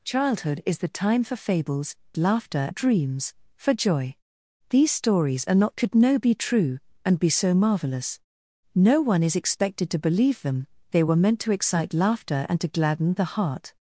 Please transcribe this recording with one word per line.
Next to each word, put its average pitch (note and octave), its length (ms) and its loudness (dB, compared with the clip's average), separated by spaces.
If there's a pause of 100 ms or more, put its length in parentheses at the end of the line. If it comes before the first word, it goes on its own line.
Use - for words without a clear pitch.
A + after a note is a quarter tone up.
Childhood A#3+ 600 -2
is F3 140 -2
the F3+ 80 -6
time A3 360 -2
for B3 120 -6
fables, D3 600 -4 (220)
laughter E3+ 540 -2
dreams, D3 640 -2 (220)
for - 180 -2
joy. C#3 420 -2 (560)
These C#4+ 200 4
stories D3+ 560 0
are F#3 80 2
not G3+ 220 2
could A3+ 160 -2
no B3 240 4
be A#3 160 2
true D3+ 460 0 (260)
and F#3 140 2
be E3+ 100 2
so F3+ 240 0
marvelous. F3+ 680 0 (540)
No A#3 280 4
one G3 220 2
is E3 120 0
expected F#3 560 -2
to D#3+ 180 -2
believe A#3+ 320 0
them; C3 240 -4 (260)
they E3 120 4
were E3 180 4
meant G#3+ 200 2
to A3 100 -2
excite F3+ 420 -2
laughter E3 560 -2
and F3 100 -2
to E3+ 80 -4
gladden D#3+ 460 0
the F3+ 240 -4
heart. D#3+ 380 -4 (200)